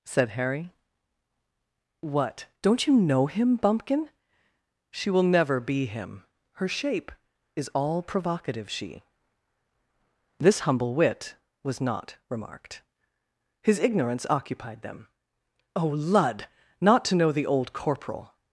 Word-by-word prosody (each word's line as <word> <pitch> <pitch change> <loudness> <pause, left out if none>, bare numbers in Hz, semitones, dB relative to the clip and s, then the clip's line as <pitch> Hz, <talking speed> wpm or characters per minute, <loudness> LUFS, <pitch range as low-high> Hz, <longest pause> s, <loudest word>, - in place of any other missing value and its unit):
said 130 -4 +1
Harry. 130 - -4 1.3
"What, 145 -4 -3
don't 225 +9 +3
you 290 - +6
know 140 - +5
him, 235 +9 +2
bumpkin?" 235 +8 0 0.8
"She - - -4
will 185 -1 +4
never 165 -7 +4
be 135 +2 -2
him. 105 -4 -10 0.3
Her 190 - -3
shape 285 +10 -3 0.4
is 150 -3 -5
all 150 +5 -1
provocative 170 - -4
she." - - -8 1.3
This 195 +7 +5
humble 125 -4 0
wit 430 - +1 0.3
was - - -5
not - - -4
remarked. - - -11 0.8
His 215 -2 +3
ignorance 125 - 0
occupied - - -3
them, - - -14 0.7
"Oh 160 - +1
Lud, 150 - +1 0.3
not 215 +7 +6
to 190 - +2
know 165 -3 +5
the 150 -1 -1
Old 130 -3 0
Corporal!" - - -5
165 Hz, 120 wpm, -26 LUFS, 135-200 Hz, 1.3 s, you